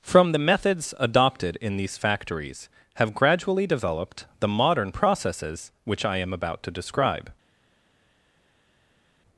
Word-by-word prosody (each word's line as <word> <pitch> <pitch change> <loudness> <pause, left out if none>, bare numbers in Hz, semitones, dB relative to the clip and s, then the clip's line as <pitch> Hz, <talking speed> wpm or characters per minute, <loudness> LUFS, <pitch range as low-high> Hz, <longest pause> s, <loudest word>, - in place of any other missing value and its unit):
From 180 -2 +6
the 155 - +2
methods 185 0 +2
adopted 120 -8 +3
in 105 -3 -5
these 95 0 -5
factories 80 -10 -4 0.3
have 110 -2 +1
gradually 180 - +3
developed 125 - -3
the 110 - +1
modern 105 - +2
processes 80 0 -2
which - - -3
I 95 -4 -1
am 90 0 -4
about 90 - -6
to - - -8
describe. - - -2
115 Hz, 120 wpm, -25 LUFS, -, 0.3 s, From